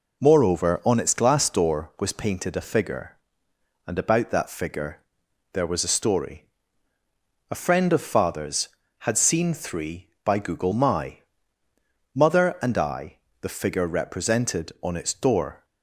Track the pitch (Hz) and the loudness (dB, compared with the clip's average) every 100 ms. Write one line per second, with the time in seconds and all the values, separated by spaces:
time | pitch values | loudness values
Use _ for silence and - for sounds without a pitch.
0 | _ _ 139 156 104 87 87 85 113 120 | _ _ 6 6 6 4 2 2 2 2
1 | 80 - 117 147 - 104 82 76 80 - | 0 2 2 4 0 0 2 0 -6 -6
2 | 98 - 110 92 92 92 - 113 90 65 | -6 -4 -4 -4 -6 -8 -2 -2 -2 -8
3 | - _ _ _ _ _ _ _ - 90 | -12 _ _ _ _ _ _ _ -6 -4
4 | 87 113 113 87 - - 85 78 76 - | 2 2 2 -2 -2 -6 -6 -6 -8 -10
5 | _ _ _ _ _ 95 85 87 87 - | _ _ _ _ _ -4 -2 -2 -2 -2
6 | 117 92 69 73 _ _ _ _ _ _ | 0 0 -2 -14 _ _ _ _ _ _
7 | _ _ _ _ _ 175 - 180 180 165 | _ _ _ _ _ -6 2 2 4 0
8 | - - 87 78 76 71 - _ _ _ | 2 2 2 -2 -6 -6 -6 _ _ _
9 | - 110 - 165 175 156 - 85 78 90 | -2 2 2 2 -2 -4 -6 -6 -6 -10
10 | _ _ - 101 101 82 92 107 135 92 | _ _ 0 0 -2 -2 -2 2 2 0
11 | 65 - _ _ _ _ _ _ _ _ | -4 -14 _ _ _ _ _ _ _ _
12 | _ 131 156 175 180 - 123 98 76 65 | _ 2 4 4 2 0 -2 0 -2 -4
13 | 73 _ _ _ 92 - 101 90 87 82 | -12 _ _ _ -10 -4 -2 -2 -2 -2
14 | - 95 90 113 120 90 82 - 90 85 | -4 -4 0 0 0 -4 -8 -8 -6 -6
15 | - - 135 101 71 - _ _ | -6 -2 0 0 -2 -10 _ _